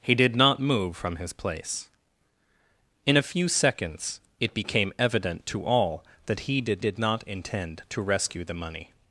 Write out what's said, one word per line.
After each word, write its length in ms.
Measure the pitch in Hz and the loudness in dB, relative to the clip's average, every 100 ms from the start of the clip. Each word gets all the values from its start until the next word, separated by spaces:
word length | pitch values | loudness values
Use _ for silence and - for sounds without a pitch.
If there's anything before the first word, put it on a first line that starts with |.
He 140 | - | 4
did 200 | 120 127 | 4 4
not 240 | 117 135 139 | 6 4 4
move 380 | 139 123 92 85 | 0 0 0 -4
from 200 | 90 85 | -6 -6
his 160 | 87 | -8
place. 560 | - 95 82 - - - _ _ _ _ _ _ _ _ _ _ _ | -6 -6 -6 -8 -10 -10 _ _ _ _ _ _ _ _ _ _ _
In 120 | - 143 | 4 4
a 60 | |
few 240 | - 175 180 | 4 -2 0
seconds 720 | - 143 - 85 78 - - _ _ | 4 2 2 -8 -6 -10 -12 _ _
it 140 | 110 | -2
became 400 | - 101 113 98 - | -2 0 2 2 0
evident 480 | 123 110 90 82 - | 0 2 -2 -6 -6
to 160 | 104 | -6
all 400 | - 123 92 76 _ _ | 2 2 2 -2 _ _
that 160 | - 104 | -4 -4
he 200 | - 135 | -2 -2
did 220 | 117 95 | 0 0
did 220 | 110 104 | -2 0
not 240 | 110 110 | -2 -2
intend 580 | - 95 - 104 85 80 - | -6 -10 -6 -6 -6 -10 -8
to 100 | - | -6
rescue 440 | 98 98 - 95 | 0 0 0 -6
the 100 | 85 | -6
money. 380 | 87 82 80 80 _ _ | -6 -8 -10 -16 _ _